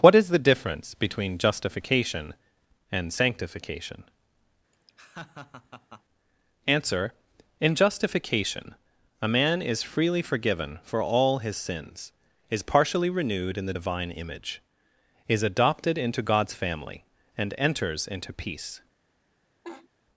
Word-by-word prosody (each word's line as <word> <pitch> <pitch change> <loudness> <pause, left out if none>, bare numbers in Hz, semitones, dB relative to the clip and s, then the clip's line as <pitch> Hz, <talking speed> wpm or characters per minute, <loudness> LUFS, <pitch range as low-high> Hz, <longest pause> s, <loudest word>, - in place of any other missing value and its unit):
What 175 +5 +13
is 215 -4 +8
the 175 0 +5
difference 135 -3 +2
between 95 -3 -2
justification 85 - 0 0.6
and 85 -3 -2
sanctification? 125 +2 -2 2.7
Answer; 120 -7 +2 0.4
In 155 +1 +4
justification, 190 - +1 0.4
a 110 - -1
man 145 +10 +4
is 115 -8 -1
freely 170 +2 +1
forgiven 85 - -2
for 115 -1 -2
all 135 +3 +3
his 110 -5 -5
sins, - - -7 0.4
is 110 -3 -2
partially 160 - +3
renewed 100 - -2
in 95 - -5
the 95 - -4
divine 90 -1 -4
image, 85 0 -9 0.7
is 110 -1 +3
adopted 125 - +2
into 125 -4 -1
God's 105 -1 +2
family 80 -6 -6 0.3
and 100 -1 -2
enters 135 - 0
into - - -9
peace. - - -8
115 Hz, 105 wpm, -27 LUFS, 95-150 Hz, 2.7 s, What